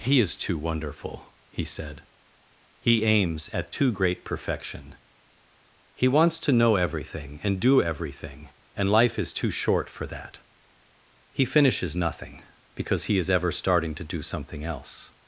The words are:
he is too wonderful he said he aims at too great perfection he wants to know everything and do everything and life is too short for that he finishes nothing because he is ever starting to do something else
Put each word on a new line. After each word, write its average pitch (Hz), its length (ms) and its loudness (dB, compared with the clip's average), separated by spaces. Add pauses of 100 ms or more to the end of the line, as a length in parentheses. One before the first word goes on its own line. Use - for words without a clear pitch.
he 135 180 4
is 95 160 2
too - 220 -2
wonderful 78 720 -6 (200)
he 87 120 -4
said 76 380 -8 (800)
he 117 240 4
aims 98 500 2
at 92 180 -4
too 135 220 0
great 92 340 0
perfection 71 720 -6 (1000)
he - 140 0
wants 156 320 4
to - 140 2
know 117 240 6
everything 76 680 -2
and 98 160 0
do 123 240 6
everything 78 680 -6 (260)
and 101 160 2
life 113 260 4
is 85 140 -4
too 110 180 -2
short 90 380 0
for - 180 -8
that 73 320 -12 (920)
he 135 120 0
finishes 104 520 2
nothing 82 460 -4 (340)
because - 280 -2
he 101 140 2
is 85 100 0
ever 90 220 2
starting 82 440 0
to 82 100 -8
do 78 180 -6
something 76 400 -6
else - 500 -8 (140)